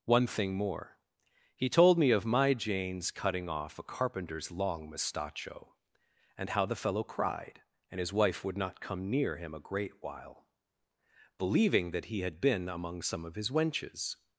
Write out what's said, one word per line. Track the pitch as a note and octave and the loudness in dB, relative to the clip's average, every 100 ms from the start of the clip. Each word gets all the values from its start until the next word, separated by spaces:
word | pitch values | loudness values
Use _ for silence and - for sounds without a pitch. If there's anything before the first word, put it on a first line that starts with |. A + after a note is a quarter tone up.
One | - A#2+ | 6 4
thing | B2 - G2 | 4 0 -2
more | F#2+ G#2 E2 - - _ _ _ _ _ | 0 -2 -4 -8 -18 _ _ _ _ _
he | _ C3 | _ 2
told | - F3+ E3+ | 8 8 8
me | C#3 | 6
of | G#2+ | 4
my | A2 B2 C#3 | 4 2 4
Jane's | B2+ G#2+ F#2+ F#2 F#2 F2 | 2 0 -2 -2 -4 -6
cutting | - G2 F2+ F2 | -2 -2 -2 -4
off | D#2 D2+ - | -6 -6 -10
a | |
carpenter's | - - B2+ G2 E2+ D#2+ - | -12 -4 -2 -2 -6 -6 -6
long | F2 G2 E2 D#2 | -4 -2 -2 -8
mustacho, | D#2 - E2+ D2+ - - - - _ _ _ _ _ _ - | -4 -4 -4 -6 -8 -12 -12 -18 _ _ _ _ _ _ -10
and | G2 | -2
how | G#2 | 0
the | G2 | 0
fellow | A2 G#2+ G2 | 0 0 -2
cried, | A2+ - F#2+ E2+ E2 - _ _ _ | -4 -2 -2 -2 -10 -18 _ _ _
and | F#2 | -4
his | F2 | -2
wife | G2+ G#2 - G2 | 4 4 2 -4
would | F2+ | -2
not | F#2 - | -4 -4
come | - F#2 F#2+ | -6 -4 -2
near | C3 A2+ D#2 | 0 0 -2
him | E2 | -8
a | D2+ | -10
great | - G2 G2+ - | -4 -4 -4 -6
while, | D2+ C#2 C2+ - _ _ _ _ _ _ _ _ - _ | -10 -10 -14 -20 _ _ _ _ _ _ _ _ -20 _
believing | F#2+ C3+ A3 A2 F2 | 0 4 4 4 2
that | F2 E2+ | -4 -4
he | G#2 | -4
had | F#2 E2 | -4 0
been | C3+ G2+ F2+ | 0 2 -2
among | F2 F2 F2 | -4 -4 -4
some | - F2 E2+ | -4 -4 -6
of | F#2+ | -6
his | G#2 | -2
wenches. | C#3+ D#3+ - - - - - _ | 0 0 -2 -8 -8 -10 -10 _